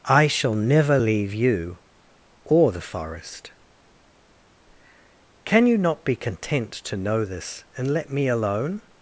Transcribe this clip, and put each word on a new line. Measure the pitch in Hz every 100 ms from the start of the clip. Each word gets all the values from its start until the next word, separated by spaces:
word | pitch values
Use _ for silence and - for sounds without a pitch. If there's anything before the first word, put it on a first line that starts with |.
I | - 135 151
shall | - 131
never | 107 113 151 147 139
leave | 113 107 101
you, | 104 123 98 85 87 _ _ _ _ _ _
or | - 160 143
the | 87
Forest. | - 92 80 80 - - - - _ _ _ _ _ _ _ _ _ _ _ - - _ _ _ _ _
Can | - 220 240
you | 226
not | 180 151
be | - 120
content | 120 90 - 147 107
to | - - 101
know | 98 110
this | 101 90 - - - -
and | 131
let | 156 143
me | 139 135
alone?" | 117 104 104 143 208 _ _